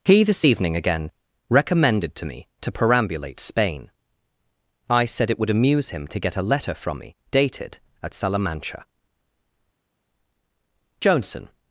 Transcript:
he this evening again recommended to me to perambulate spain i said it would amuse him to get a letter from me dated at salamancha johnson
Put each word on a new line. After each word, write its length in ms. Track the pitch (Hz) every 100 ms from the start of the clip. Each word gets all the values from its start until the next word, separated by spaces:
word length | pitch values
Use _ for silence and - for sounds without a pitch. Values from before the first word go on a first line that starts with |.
he 200 | - 208
this 240 | 214 196
evening 320 | 147 110 87 82
again 340 | 90 80 78 _ _ _ _
recommended 640 | 123 - 170 139 107 80 -
to 80 |
me 220 | 78 62 - _
to 100 | -
perambulate 720 | - 117 123 104 80 71 62
spain 500 | - - 101 73 55 _ _ _ _ _ _ _ _ _ -
i 160 | 120
said 240 | 120 - 117
it 100 | 113
would 120 | 110
amuse 380 | 107 131 147 139
him 180 | 80 71
to 140 | 101
get 160 | 92 95
a 60 |
letter 300 | 95 139 -
from 280 | 85 - 69
me 160 | 55 _ _
dated 480 | 135 139 - - - _ _
at 100 | -
salamancha 680 | - 98 101 95 78 - - - _ _ _ _ _ _ _ _ _ _ _ _ _ _ _ _ _ _ _ _ _
johnson 480 | 202 160 - - 50 _ _